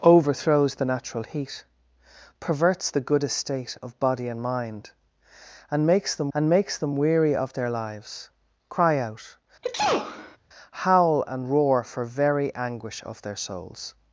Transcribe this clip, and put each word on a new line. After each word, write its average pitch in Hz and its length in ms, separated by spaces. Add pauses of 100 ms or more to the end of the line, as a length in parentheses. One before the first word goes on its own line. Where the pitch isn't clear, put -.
Overthrows 147 720
the 135 100
natural 127 380
heat, - 400 (760)
perverts 170 500
the 139 140
good 143 200
estate 131 600
of 123 180
body 123 300
and 117 120
mind, 120 500 (800)
and 151 160
makes 190 300
them 143 180
and 151 160
makes 190 300
them 143 180
weary 156 400
of - 180
their 123 180
lives, 110 580 (400)
cry 160 300
out, 110 380 (1300)
howl 175 560
and 127 220
roar 135 340
for 123 200
very 143 520
anguish 120 500
of - 160
their 104 140
souls. - 580 (200)